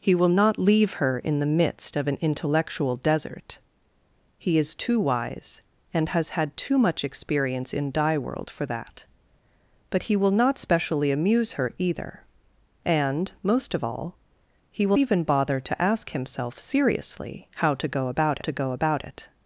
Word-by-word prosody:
He 190 - +4
will 180 0 +4
not 205 +4 +4
leave 210 +1 +4
her 130 -3 0
in 150 +3 -1
the 145 - 0
midst 155 +2 0
of 145 0 -1
an 140 -1 0
intellectual 150 -4 0
desert; 155 +4 -2 0.8
he 170 -3 +1
is 155 +1 +1
too 240 +4 0
wise 120 - -2 0.3
and 160 -1 +1
has 165 -3 0
had 155 -4 -3
too 275 -1 +2
much 175 - +2
experience 135 -2 -2
in 145 -1 -3
die 155 +2 +2
world 140 - -7
for - - -5
that, - - -8 0.9
but 185 - -1
he 210 - +4
will 200 -1 +3
not 245 +7 +3
specially 160 -4 +1
amuse 215 +11 +3
her 125 -3 -3
either. 180 -1 -4 0.6
And, 155 +2 +1
most 230 +7 +1
of - - -3
all, - - -6 0.5
he 205 -2 0
will 200 - +4
even 215 -11 +3
bother 140 -2 +1
to 130 - -4
ask 215 +5 +1
himself 130 -3 -5
seriously 280 0 -1
how 155 -3 +2
to 145 +4 -3
go 130 -2 -2
about 150 +1 0
to 155 - -4
go 130 -2 -3
about 150 +3 -1
it. - - -14
155 Hz, 170 wpm, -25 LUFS, 140-190 Hz, 0.9 s, He